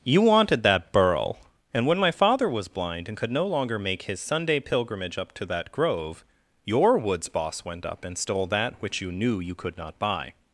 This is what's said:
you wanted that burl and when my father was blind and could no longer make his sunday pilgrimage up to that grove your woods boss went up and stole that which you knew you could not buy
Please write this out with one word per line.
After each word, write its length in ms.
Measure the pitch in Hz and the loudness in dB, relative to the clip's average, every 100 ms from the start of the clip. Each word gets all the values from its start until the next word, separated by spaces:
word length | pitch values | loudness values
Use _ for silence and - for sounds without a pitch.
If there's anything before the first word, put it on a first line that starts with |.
you 180 | 123 160 | 4 6
wanted 400 | 226 214 214 135 | 8 6 6 4
that 280 | 107 95 - | 4 4 4
burl 460 | 101 92 80 50 - - _ _ | 4 6 4 -2 -8 -16 _ _
and 120 | - 127 | -2 2
when 120 | 180 | 2
my 120 | 185 | 2
father 380 | - 196 262 233 | 4 4 4 0
was 200 | 113 92 | -2 -6
blind 380 | 95 87 85 87 | -4 -4 -4 -8
and 100 | 107 | -6
could 140 | 120 | -4
no 160 | 135 190 | -2 -2
longer 320 | 156 127 110 | -2 -2 -2
make 240 | 95 92 | -2 -4
his 180 | - 95 | -4 -8
sunday 380 | - 156 165 151 | -2 -2 0 -2
pilgrimage 600 | - 131 117 101 92 - | 0 -2 -2 -6 -6 -6
up 140 | 92 | -8
to 120 | - 90 | -10 -6
that 240 | 87 - | -6 -6
grove 520 | - 160 92 78 80 _ _ _ _ | -4 -2 -2 -6 -12 _ _ _ _
your 340 | - 117 202 247 | -2 2 4 2
woods 300 | 107 90 - | 0 -2 -2
boss 360 | 85 80 - | -4 -4 -8
went 200 | 90 87 | -10 -8
up 200 | 82 82 | -8 -8
and 120 | 90 - | -10 -8
stole 300 | - 98 92 | -4 -2 0
that 340 | 104 120 120 | -2 -2 -6
which 200 | 104 - | -6 -6
you 120 | 92 | -6
knew 280 | 90 120 101 | -2 -2 -2
you 140 | 87 | -4
could 220 | 90 90 82 | -6 -8 -8
not 220 | 80 - | -14 -4
buy 340 | 104 92 65 _ _ | -4 -4 -8 _ _